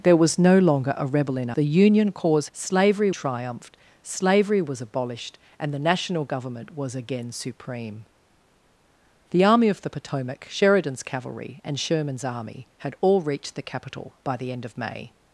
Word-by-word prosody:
There 175 -1 +8
was 165 +1 +3
no 180 +1 +8
longer 140 -7 +3
a - - -3
rebel 140 -1 -1
in 125 -2 -4
the 150 +5 0
Union 205 +6 +5
cause 155 -5 +1
slavery 200 +2 +2
triumphed, 125 -6 -7 0.3
slavery 200 +2 +2
was 140 -7 -6
abolished, 120 0 -7 0.2
and 155 -2 -5
the 140 - -5
National 170 +1 0
Government 125 -2 -9
was 135 -3 -7
again 125 -1 -7
supreme. 115 -3 -10 1.2
The 180 +2 +4
Army 225 +2 +7
of 195 - -1
the - - -7
Potomac, 140 -2 -8
Sheridan's 185 - +2
cavalry, 125 -4 -10
and 145 -2 -6
Sherman's 145 -2 -2
army 120 0 -9
had 140 -2 -9
all 195 0 +4
reached 145 -3 -6
the 145 - -9
capital 130 0 -12
by 135 -3 -3
the 130 +1 -8
end 125 -1 -9
of 120 - -13
May. - - -9
140 Hz, 165 wpm, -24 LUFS, 125-180 Hz, 1.2 s, There